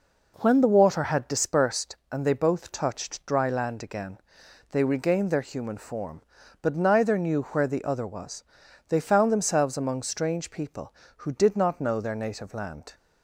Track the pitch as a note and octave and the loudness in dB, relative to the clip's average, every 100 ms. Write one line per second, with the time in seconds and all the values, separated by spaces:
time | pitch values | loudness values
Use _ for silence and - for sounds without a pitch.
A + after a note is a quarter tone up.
0 | _ _ _ - A3+ C4 B3+ G3+ G3 F3+ | _ _ _ 0 4 6 8 8 6 4
1 | D3 D3+ - C#3 - D3+ B2+ - - - | 0 -2 -2 -4 0 2 2 0 -10 -16
2 | _ C3+ C#3+ C3+ D#3+ F3 - - C#3+ - | _ -2 0 2 2 0 -6 -6 -4 -4
3 | - - - C#3 C3 B2+ A#2+ A2+ A2+ G#2+ | -12 -12 -2 0 0 -2 -4 -6 -10 -8
4 | G2 F#2+ _ _ - - _ C#3+ C3+ C#3 | -10 -14 _ _ -20 -20 _ 0 0 0
5 | E3+ F3+ G3 D3+ B2+ C3 A2+ G#2 - A2+ | 0 0 0 -2 -2 -8 -8 -10 -8 -8
6 | F#2 D#2+ _ _ - _ D#3+ D3+ F#3 G#3+ | -8 -12 _ _ -20 _ -4 0 2 4
7 | A3+ G3+ E3+ D3+ C3+ D3+ C#3 C3+ - B2+ | 4 0 0 -2 -2 -2 0 -2 -4 -4
8 | G#2+ G2+ - - _ _ - - _ D#3+ | -6 -10 -14 -16 _ _ -20 -20 _ -2
9 | - G3+ A3+ A3 - D#3+ C#3 C3+ C3 C3 | 2 4 4 0 0 0 0 -2 -4 -4
10 | - - D#3+ E3+ - - D3 - - _ | -6 -4 -4 -4 -8 -10 -10 -10 -14 _
11 | - _ D3+ C3+ G#3 G3+ F3+ - B2+ A2+ | -20 _ -10 2 2 4 0 0 -2 -2
12 | A2 A2 A2 G#2 G2+ A2+ G2 D2+ - _ | -2 -4 -6 -8 -12 -10 -10 -10 -18 _
13 | _ _ | _ _